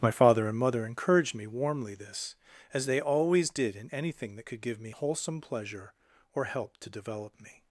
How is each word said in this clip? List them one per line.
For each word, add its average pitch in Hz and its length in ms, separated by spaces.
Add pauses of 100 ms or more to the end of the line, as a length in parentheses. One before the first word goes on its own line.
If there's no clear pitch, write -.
My 117 100
father 113 380
and 110 100
mother 120 280
encouraged 160 480
me 107 120
warmly 123 480
this, 101 420 (360)
as 135 140
they 135 160
always 160 480
did 110 260
in 107 160
anything 131 440
that 110 100
could 113 160
give 113 180
me 110 120
wholesome 156 520
pleasure 104 540 (400)
or 139 100
help 117 340
to - 120
develop 107 500
me. - 220 (180)